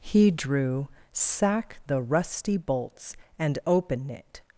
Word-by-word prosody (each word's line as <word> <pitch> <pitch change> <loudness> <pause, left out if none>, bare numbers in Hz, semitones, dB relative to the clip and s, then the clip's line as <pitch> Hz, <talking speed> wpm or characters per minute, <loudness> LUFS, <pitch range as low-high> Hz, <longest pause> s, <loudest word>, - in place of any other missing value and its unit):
He 210 -1 +6
drew 140 -3 -1 0.2
sack 205 +1 +1
the 135 -2 0
rusty 165 - 0
bolts 135 -8 -5 0.2
and 150 -4 0
open 160 -7 +1
it. 120 - -15
150 Hz, 120 wpm, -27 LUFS, 135-195 Hz, 0.2 s, He